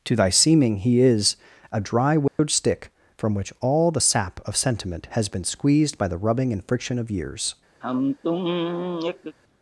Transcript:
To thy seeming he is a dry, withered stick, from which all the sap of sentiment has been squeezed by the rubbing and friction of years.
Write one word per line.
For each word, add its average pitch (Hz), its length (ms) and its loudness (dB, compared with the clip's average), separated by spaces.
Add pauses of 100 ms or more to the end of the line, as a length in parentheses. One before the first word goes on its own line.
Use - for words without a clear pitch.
To 127 100 2
thy 98 140 4
seeming 135 480 4
he 120 220 2
is 117 360 4 (360)
a 110 80 -2
dry, 127 380 0
withered 147 320 0
stick, - 420 -2 (240)
from 107 200 -2
which 98 260 -4
all 156 300 2
the 156 100 -2
sap - 480 -2
of 104 100 -6
sentiment 95 560 -4
has 107 180 -2
been 92 160 -8
squeezed 143 520 0
by 101 100 0
the 87 100 -4
rubbing 117 340 0
and 98 140 -4
friction 123 340 -4
of 117 100 -6
years. 76 460 -6 (2000)